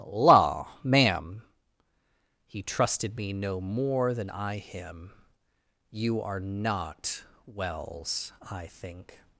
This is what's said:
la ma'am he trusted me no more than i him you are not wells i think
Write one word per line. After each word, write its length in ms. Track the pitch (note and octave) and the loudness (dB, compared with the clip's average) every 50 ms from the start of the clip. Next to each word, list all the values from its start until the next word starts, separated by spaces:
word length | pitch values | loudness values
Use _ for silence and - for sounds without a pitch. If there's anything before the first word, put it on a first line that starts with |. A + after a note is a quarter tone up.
| - | -14
la 600 | - - A2 B2+ E3 D3+ G#2 E2 C#2+ C#2+ - - - - - - | -6 -2 4 8 10 10 10 10 6 0 -4 -8 -12 -14 -8 0
ma'am 600 | C3 B2+ C#3 C3 G#2+ F2+ D#2+ D2+ E2 G2 A2 - _ _ _ _ _ _ _ _ _ _ _ _ _ _ _ _ _ _ _ _ | 4 6 8 8 6 4 0 -4 -8 -14 -14 -16 _ _ _ _ _ _ _ _ _ _ _ _ _ _ _ _ _ _ _ _
he 160 | _ - G#2 | _ -10 -8
trusted 580 | - - - - B2 - - - - G2+ A2 | -8 -6 2 2 2 2 2 -2 -4 -4 -4
me 160 | A2+ G#2 G2 | -4 -4 -4
no 280 | G2 G2 G2+ G2 F#2+ F#2 | -4 -2 -2 -2 -2 -4
more 540 | F#2 F#2+ G#2 A#2+ C3+ C#3 C3+ C3 B2+ B2 B2 | -4 -4 -2 -2 0 0 0 2 2 0 0
than 160 | A#2 G2+ F#2+ | -2 -4 -6
i 280 | F2+ G2 G2+ G2+ G#2 G2+ | -6 -6 -4 -4 -6 -8
him 540 | - - - F#2 F2 E2 E2 E2 E2+ F#2+ - - - _ _ _ _ _ _ _ _ _ _ _ _ _ | -10 -12 -14 -12 -12 -12 -14 -14 -16 -18 -18 -20 -20 _ _ _ _ _ _ _ _ _ _ _ _ _
you 300 | - G#2+ A2+ A#2 A2+ A2 | -8 -4 -2 0 0 -2
are 200 | G2 G2+ G2 F#2+ | -2 -4 -6 -6
not 840 | F#2+ G2 G2 G2+ G#2+ A2+ G#2 F#2 E2+ D#2 - _ - - - - - - - _ _ | -6 -4 -4 -2 -2 -2 -2 -2 -4 -8 -10 _ -10 -10 -10 -10 -16 -20 -20 _ _
wells 840 | - G#2+ G2+ F#2 F2+ D#2+ D#2+ D2+ - - E2 D#2+ - - - - - - _ | -16 -8 -6 -4 -4 -4 -6 -8 -10 -10 -10 -8 -8 -8 -8 -8 -10 -16 _
i 240 | - - G#2 F2+ E2+ | -14 -12 -10 -10 -10
think 560 | E2 - - - F2+ E2+ F2+ F#2+ - - - _ _ _ | -12 -14 -14 -14 -14 -14 -14 -18 -20 -20 -20 _ _ _